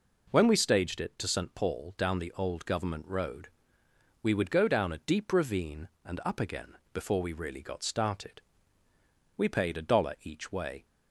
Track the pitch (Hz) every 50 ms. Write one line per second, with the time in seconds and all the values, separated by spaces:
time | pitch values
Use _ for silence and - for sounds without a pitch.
0 | _ _ _ _ _ - - 147 208 240 220 - - - 117 98 92 82 - -
1 | 85 - _ - - - - 95 87 - _ - 104 90 71 60 73 87 92 -
2 | 92 90 95 90 87 87 - - 95 92 87 80 - - 95 85 95 90 80 78
3 | 78 85 95 95 90 69 62 73 85 - _ _ _ _ _ _ _ _ _ _
4 | _ _ _ _ - 110 107 98 101 92 - 175 208 220 143 113 98 87 80 80
5 | _ - 165 214 202 - 185 180 160 127 104 92 85 78 73 76 80 - _ _
6 | _ - 90 85 - 185 - - 107 92 - 64 62 - - - _ _ _ 120
7 | - - 107 92 90 87 80 78 82 73 65 67 69 - 67 - - - - 117
8 | 110 107 101 - - - _ - _ _ _ _ _ _ _ _ _ _ _ _
9 | _ _ _ _ _ _ _ - - - - - 95 85 80 80 78 - 123 107
10 | 85 71 76 _ - 85 78 - - - - 92 82 69 67 69 _ _ _ _
11 | _ _